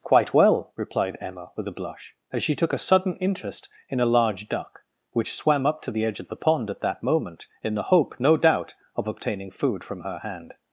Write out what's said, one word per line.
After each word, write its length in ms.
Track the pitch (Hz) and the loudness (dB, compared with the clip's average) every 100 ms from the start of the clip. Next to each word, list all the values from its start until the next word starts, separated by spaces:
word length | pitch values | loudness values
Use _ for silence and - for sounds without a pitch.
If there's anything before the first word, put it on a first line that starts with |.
"Quite 300 | - 127 110 | 6 4 6
well," 400 | 143 208 123 - - | 4 6 4 -2 -8
replied 400 | 104 117 95 - | -4 -2 -2 -4
Emma, 320 | 92 92 90 - | -10 -10 -12 -8
with 100 | 98 | -8
a 60 | |
blush, 420 | 92 87 - - _ _ | -6 -8 -10 -18 _ _
as 100 | 123 | -4
she 140 | - | -2
took 180 | 143 165 | -2 0
a 60 | - | -2
sudden 380 | - 185 185 - | 2 2 2 -2
interest 500 | 185 185 104 - - _ _ | -2 -2 -6 -10 -16 _ _
in 100 | 127 | 0
a 60 | |
large 420 | 120 120 113 98 104 | 4 4 2 -2 -6
duck, 380 | 104 - - _ _ _ | -6 -6 -18 _ _ _
which 220 | - - | -2 -2
swam 340 | - - 147 135 | 0 2 2 0
up 140 | - | -2
to 100 | - | -4
the 140 | 110 | -2
edge 160 | 110 104 | -2 -2
of 80 | - | -10
the 80 | - | -2
pond 340 | - 156 104 | 0 0 -2
at 100 | 98 | -2
that 220 | 101 - | -4 -2
moment, 440 | 120 156 101 82 - _ | 0 0 -2 -12 -20 _
in 120 | 113 | -4
the 80 | 107 | -2
hope, 320 | - 180 - - | 2 2 2 0
no 200 | 131 160 | 2 4
doubt, 380 | 160 107 85 - _ | 4 2 -4 -16 _
of 120 | - 104 | -4 -4
obtaining 440 | 107 - 101 98 | -4 -4 -4 -8
food 320 | - 139 98 | -2 -2 -2
from 180 | - 92 | -6 -8
her 180 | 92 87 | -8 -8
hand. 340 | 110 90 82 - _ | -8 -10 -14 -20 _